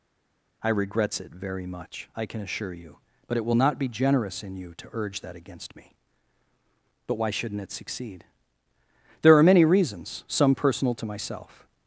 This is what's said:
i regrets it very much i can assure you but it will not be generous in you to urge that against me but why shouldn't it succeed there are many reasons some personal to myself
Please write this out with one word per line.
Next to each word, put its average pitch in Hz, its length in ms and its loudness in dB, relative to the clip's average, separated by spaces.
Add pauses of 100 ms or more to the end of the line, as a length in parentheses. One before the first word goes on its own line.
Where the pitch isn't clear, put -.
(600)
i 113 60 -2
regrets 107 520 0
it 92 140 -14
very 95 320 -8
much 90 500 -12
i 113 100 -6
can 110 160 -10
assure 95 320 -8
you 85 240 -16 (300)
but 120 100 -2
it 110 80 -2
will 117 100 2
not 139 240 2
be 139 100 -2
generous 120 540 -2
in 95 140 -10
you 87 180 -12
to - 180 -18
urge 104 280 -6
that 90 160 -12
against 87 400 -18
me - 160 -20 (1120)
but 127 80 -2
why 110 160 0
shouldn't 104 300 -6
it 98 100 -12
succeed 101 540 -12 (960)
there 160 140 10
are 151 60 8
many 175 220 8
reasons 156 640 0
some 135 280 2
personal 127 420 0
to - 100 -8
myself - 640 -12 (180)